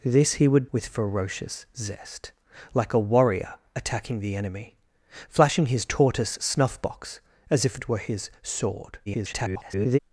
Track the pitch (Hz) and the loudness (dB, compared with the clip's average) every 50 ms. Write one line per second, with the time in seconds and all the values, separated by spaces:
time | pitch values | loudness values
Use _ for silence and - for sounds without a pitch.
0 | - 127 120 139 151 - - - 143 139 135 143 127 - - 117 - - - - | -2 4 4 6 6 4 4 4 4 6 6 4 2 2 -4 -4 -4 -4 -4 -4
1 | 110 101 98 101 95 95 - - - - - - - _ _ - 107 101 98 - | -2 -2 0 -2 -2 -4 -6 -8 -10 -10 -12 -14 -16 _ _ -10 -10 -10 -10 -12
2 | - - - - - - _ _ _ _ _ - - - - 123 110 - - 117 | -14 -18 -16 -16 -18 -18 _ _ _ _ _ -20 -20 -4 -2 -2 -2 2 2 0
3 | 107 104 113 123 131 120 95 90 - - - - _ _ _ 131 - - - 107 | 2 6 6 6 6 6 2 0 -4 -8 -12 -18 _ _ _ -8 -6 -4 -4 -4
4 | - - 123 107 98 104 98 101 101 98 92 98 117 - _ _ _ _ _ _ | -4 -6 -6 -4 -4 -4 -4 -4 -4 -4 -6 -8 -12 -14 _ _ _ _ _ _
5 | _ _ - - - _ - - 151 143 - - 160 117 131 117 - - - - | _ _ -20 -20 -20 _ 6 6 6 6 6 2 2 2 0 -2 -2 -4 2 4
6 | 143 131 - - 113 - - - - - - - 139 123 - - - - - - | 4 4 4 0 -4 -4 -4 -6 -6 -4 0 0 0 0 0 -6 -6 -8 -8 -8
7 | - - - - _ _ _ _ _ - 156 123 117 131 - - - - 117 101 | -16 -18 -18 -18 _ _ _ _ _ 0 0 2 2 0 -2 -4 -4 -4 -4 -4
8 | - - 113 95 - - - _ - - - - 123 98 98 104 - - - - | -2 -4 -6 -6 -6 -12 -16 _ -10 -10 -6 -4 -4 -4 -4 -6 -12 -16 -18 -14
9 | _ 104 101 120 101 - - - - 98 95 98 - - - 98 104 120 120 - | _ -6 -4 -4 -4 -4 -6 -6 -4 -4 -4 -6 -8 -6 -4 -2 0 2 2 0
10 | _ _ | _ _